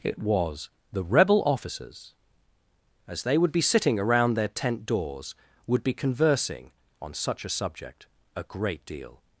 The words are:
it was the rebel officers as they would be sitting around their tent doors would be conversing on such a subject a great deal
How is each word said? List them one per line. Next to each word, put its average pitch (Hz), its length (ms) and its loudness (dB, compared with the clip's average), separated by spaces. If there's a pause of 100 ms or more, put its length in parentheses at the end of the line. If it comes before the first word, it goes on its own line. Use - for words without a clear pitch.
it - 160 -2
was 90 500 0 (220)
the 98 120 -4
rebel 175 420 6
officers - 680 -4 (920)
as - 160 -8
they 131 140 2
would 170 140 4
be 170 100 2
sitting 143 380 2
around 120 340 4
their 107 140 0
tent 120 380 -4
doors 76 500 -4 (320)
would 120 160 0
be 131 100 0
conversing 127 800 0 (300)
on 76 120 -10
such - 320 -6
a 95 40 -6
subject - 580 -6 (280)
a 87 80 -6
great 95 420 -4
deal 64 360 -12 (180)